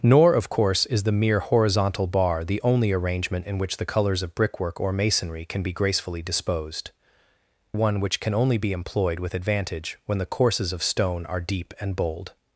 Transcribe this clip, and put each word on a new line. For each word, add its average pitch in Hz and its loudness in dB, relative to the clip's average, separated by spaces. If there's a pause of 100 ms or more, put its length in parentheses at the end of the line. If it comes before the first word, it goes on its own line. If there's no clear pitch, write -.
Nor, 151 8
of 120 0
course, 98 2
is 104 0
the 107 0
mere 107 2
horizontal 101 2
bar 90 0
the 98 -2
only 123 2
arrangement 90 -2
in 101 -4
which 95 -4
the - -4
colors 98 0
of 87 -8
brickwork 95 -2
or 95 0
masonry 87 -2
can 98 -4
be 90 -2
gracefully 92 -2
disposed. 82 -6 (800)
One 107 0
which 98 -2
can 110 -2
only 120 2
be 101 0
employed 87 0
with 87 -4
advantage 95 -4
when 104 -2
the 92 -2
courses 107 0
of 87 -6
stone 90 -2
are 90 -4
deep 90 -6
and 98 -4
bold. 87 -4 (220)